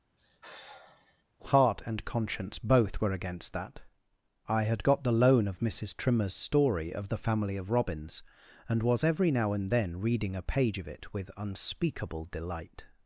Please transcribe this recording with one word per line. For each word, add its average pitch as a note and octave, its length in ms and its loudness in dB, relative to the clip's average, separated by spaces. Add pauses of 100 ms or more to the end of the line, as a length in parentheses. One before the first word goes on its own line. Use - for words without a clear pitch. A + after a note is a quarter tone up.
(1400)
Heart C3 400 4
and A2+ 200 -4
conscience G#2 540 -4
both A2+ 420 4
were G#2 100 0
against F2+ 440 -6
that. F#2+ 300 -8 (640)
I A2 160 2
had A2 200 -2
got C#3 200 2
the B2 100 2
loan A#2 340 6
of F#2+ 140 -4
Missus A2 320 -2
Trimmer's A2+ 420 2
story G2 580 0
of G2+ 160 -6
the G#2+ 80 -2
family G#2+ 400 0
of F#2+ 140 -6
Robins, E2 520 -2 (440)
and A2+ 160 2
was A#2+ 200 2
every E3 280 2
now A2 220 2
and G2 180 0
then F#2+ 280 0
reading G#2+ 360 0
a F#2 80 -6
page A#2 360 0
of E2 80 -10
it - 280 -14
with F#2+ 240 -6
unspeakable G2 960 -4
delight. E2 560 -8 (180)